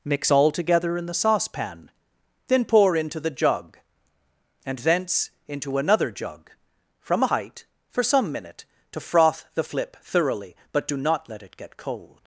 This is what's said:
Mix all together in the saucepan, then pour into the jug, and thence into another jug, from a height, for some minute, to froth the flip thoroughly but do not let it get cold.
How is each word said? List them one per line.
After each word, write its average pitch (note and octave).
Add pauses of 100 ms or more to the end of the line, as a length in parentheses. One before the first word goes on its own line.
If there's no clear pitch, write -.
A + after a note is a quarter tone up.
Mix D3
all C#3+
together E3+
in F3
the F3
saucepan, A#2 (560)
then B3+
pour G3+
into D#3+
the D3+
jug, A#2+ (880)
and C3+
thence F3 (180)
into C#3
another D#3
jug, E2 (480)
from G3+
a B3+
height, A#2 (240)
for B3
some A3+
minute, F#2 (260)
to D#3
froth D#3+ (100)
the D#3
flip -
thoroughly A#2 (180)
but C#3+
do C#3+
not D3
let G#2+
it -
get F#2
cold. G#2+